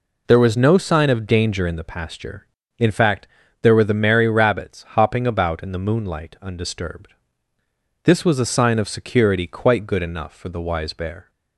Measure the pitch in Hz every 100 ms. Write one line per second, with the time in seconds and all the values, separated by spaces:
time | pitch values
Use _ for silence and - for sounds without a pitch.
0 | _ _ - 120 120 117 131 190 - 165
1 | 147 117 107 113 110 95 87 82 - 87
2 | 82 - - - _ _ _ _ 117 -
3 | 110 98 - _ _ _ 117 110 104 107
4 | 107 113 113 110 107 101 - - - -
5 | 110 123 123 101 87 82 95 92 98 113
6 | 101 78 78 - 98 87 87 - 82 82
7 | - _ _ _ _ _ _ _ _ _
8 | - 170 185 131 117 - 120 113 101 -
9 | - 127 107 92 87 - 127 120 104 98
10 | 85 85 73 _ 92 87 85 82 80 -
11 | 82 87 _ _ _